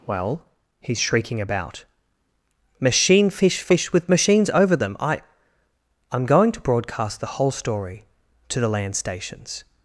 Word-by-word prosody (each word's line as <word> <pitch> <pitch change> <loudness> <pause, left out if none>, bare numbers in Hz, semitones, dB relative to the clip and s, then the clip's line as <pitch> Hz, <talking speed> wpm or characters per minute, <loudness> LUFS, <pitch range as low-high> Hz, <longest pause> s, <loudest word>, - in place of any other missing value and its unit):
"Well, - - -5 0.4
he's 120 -4 -4
shrieking 115 0 0
about 100 -3 -6 0.9
'machine 185 +10 +5
fish' 185 -1 +1
fish 180 -1 +1
with 180 0 +1
machines 205 +4 +4
over 190 -2 +4
them!... 100 -9 -4
I - - -2 0.9
I'm 125 +1 -2
going 200 - +5
to 220 - -13
broadcast 115 -4 -3
the - - -6
whole 135 0 -2
story 105 -5 -7 0.4
to - - -3
the 115 - 0
land 100 -2 -4
stations. 90 -1 -8
125 Hz, 140 wpm, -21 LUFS, -, 0.9 s, machine